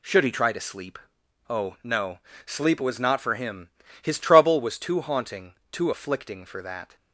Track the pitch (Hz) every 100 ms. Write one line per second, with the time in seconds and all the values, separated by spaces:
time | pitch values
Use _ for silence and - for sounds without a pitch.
0 | - 196 135 107 117 98 - 98 92 -
1 | - _ _ _ _ 113 98 87 120 113
2 | 95 90 - - - - 151 160 127 117
3 | 123 135 120 110 120 98 85 _ - -
4 | - 151 - 160 165 156 117 - - 175
5 | 151 135 120 98 90 _ _ - 170 113
6 | - 139 - 95 92 98 92 92 - -
7 | _